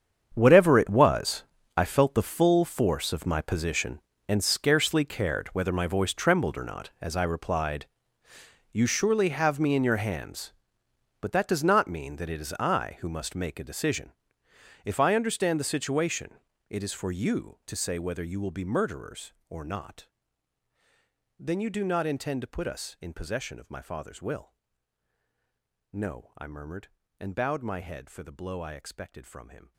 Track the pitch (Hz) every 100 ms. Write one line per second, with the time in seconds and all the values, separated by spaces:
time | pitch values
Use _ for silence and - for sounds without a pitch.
0 | _ _ _ - 120 180 175 120 - 104
1 | 131 62 - - - _ _ - 87 -
2 | 139 - - - 175 170 170 - 107 73
3 | - 82 90 80 - 85 82 76 - 65
4 | _ _ - 104 - - 143 151 - 160
5 | 147 - 92 57 - 92 92 90 87 95
6 | 95 - - 180 92 65 60 50 - _
7 | 85 85 87 82 - 82 76 73 - _
8 | _ _ _ - - _ _ 104 120 -
9 | 208 220 185 139 160 143 151 139 127 110
10 | 107 80 50 - - _ _ _ _ _
11 | _ _ 101 180 - 165 165 208 - 80
12 | 69 73 85 80 73 - 139 185 57 -
13 | 87 80 - 92 87 - 76 - 156 117
14 | - _ _ _ _ _ - - - 101
15 | 147 220 226 - 180 160 139 151 - 139
16 | 165 - - - _ _ _ 101 98 -
17 | 95 90 139 240 - - - - - 87
18 | 87 87 85 98 98 85 90 143 208 71
19 | 50 - - _ _ 82 76 98 - -
20 | - _ _ _ _ _ _ _ _ _
21 | _ _ _ _ 135 180 220 202 190 175
22 | 156 139 147 135 - - 175 - - -
23 | 85 - 78 117 - 60 - 69 - 85
24 | - - 92 151 - _ _ _ _ _
25 | _ _ _ _ _ _ _ _ _ 101
26 | 101 62 - - 76 73 73 92 - _
27 | _ _ 98 92 131 151 117 92 82 73
28 | 67 - 82 73 92 92 80 73 - -
29 | 92 - - - 60 - -